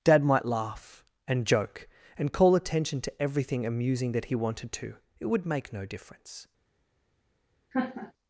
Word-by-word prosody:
Dad 155 -3 +8
might 135 -4 +4
laugh 110 -2 -5 0.2
and 125 -3 0
joke - - +1 0.3
and 145 - -2
call 185 -1 +8
attention 160 -5 0
to - - -7
everything 140 -4 -1
amusing 120 +1 -1
that 115 -2 -1
he 130 - -2
wanted 115 0 -3
to - - -7 0.2
it - - -5
would 225 -6 +1
make 150 -6 -3
no 100 -3 -8
difference. - - -14
130 Hz, 145 wpm, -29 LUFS, 115-150 Hz, 0.3 s, Dad